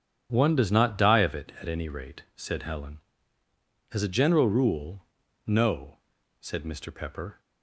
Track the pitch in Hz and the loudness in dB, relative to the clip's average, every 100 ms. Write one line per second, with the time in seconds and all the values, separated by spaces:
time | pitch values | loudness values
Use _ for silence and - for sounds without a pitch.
0 | _ _ _ 117 151 151 101 107 117 104 | _ _ _ 2 4 4 4 4 4 4
1 | 104 113 85 76 65 - - 82 80 71 | 4 6 4 -2 -12 -10 -6 -4 -6 -8
2 | 67 - - - - 80 82 76 71 73 | -12 -16 -20 -18 -8 -6 -6 -8 -8 -14
3 | _ _ _ _ _ _ _ _ _ 104 | _ _ _ _ _ _ _ _ _ -4
4 | 98 95 147 170 120 110 123 76 73 98 | -2 0 2 4 2 2 0 0 -6 -12
5 | _ _ _ _ - 107 117 76 69 _ | _ _ _ _ 0 2 2 0 -8 _
6 | _ _ _ _ - 87 80 80 - - | _ _ _ _ -8 -8 -6 -8 -10 -10
7 | 76 - 90 - _ _ | -12 -10 -12 -14 _ _